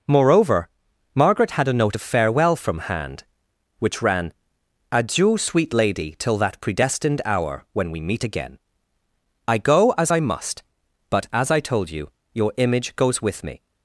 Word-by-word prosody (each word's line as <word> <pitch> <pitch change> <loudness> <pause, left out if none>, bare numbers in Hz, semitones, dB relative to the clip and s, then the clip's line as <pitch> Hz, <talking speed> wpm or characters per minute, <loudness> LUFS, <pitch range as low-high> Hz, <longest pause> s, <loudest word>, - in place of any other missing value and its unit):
Moreover, 145 +10 +5 0.5
Margaret 220 +2 +4
had 140 -4 0
a 130 - +1
note 110 -2 +1
of 115 - -5
farewell 130 +9 +3
from 110 - -5
hand, 80 -6 -7 0.6
which - - -2
ran: 90 -4 0 0.6
"Adieu, 170 - +2
sweet 165 - 0
lady, 100 -9 0
till 115 -3 -1
that 105 -2 -2
predestined 130 +6 0
hour 100 -10 -3
when 85 - -3
we 80 0 -8
meet 105 +9 -4
again. 115 - -6 0.9
I 115 -1 +3
go, 185 - +5
as 165 +1 +2
I 170 -1 +3
must, 140 -8 -4 0.5
but, 100 +1 -1
as 125 +6 0
I 155 - +4
told 110 - -3
you, 75 -2 -10 0.2
your 105 -2 -1
image 125 0 0
goes 130 -2 +1
with 105 -4 -4
me. - - -11
115 Hz, 160 wpm, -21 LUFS, 100-145 Hz, 0.9 s, Moreover